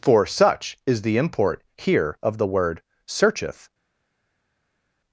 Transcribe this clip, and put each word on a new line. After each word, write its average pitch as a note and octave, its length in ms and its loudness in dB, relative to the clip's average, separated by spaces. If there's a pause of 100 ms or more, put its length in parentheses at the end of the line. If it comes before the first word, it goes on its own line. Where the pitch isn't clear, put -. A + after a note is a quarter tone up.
For A2 220 6
such - 600 0
is A2+ 160 -2
the A2 140 0
import A#2 440 -2 (160)
here F#2 460 -2
of A2 140 -2
the G#2+ 100 -2
word F2 360 -2 (220)
searcheth. - 640 -4 (1400)